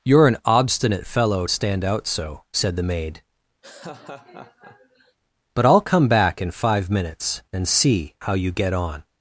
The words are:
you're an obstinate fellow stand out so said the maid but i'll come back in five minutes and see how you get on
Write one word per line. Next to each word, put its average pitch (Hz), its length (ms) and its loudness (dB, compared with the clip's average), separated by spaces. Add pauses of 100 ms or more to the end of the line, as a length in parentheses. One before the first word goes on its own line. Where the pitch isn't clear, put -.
you're 147 220 6
an 120 200 2
obstinate 113 600 0
fellow 104 420 0
stand 98 360 -4
out 101 220 -4
so 76 380 -8 (100)
said 92 220 -2
the 87 100 -2
maid 82 380 -6 (2250)
but 120 100 2
i'll 170 160 6
come 170 280 2
back 104 320 2
in 87 100 -4
five 101 400 -2
minutes 87 500 -4 (120)
and 92 160 -4
see 95 500 0
how - 140 -6
you 92 180 -2
get 92 220 -2
on 85 320 -4 (160)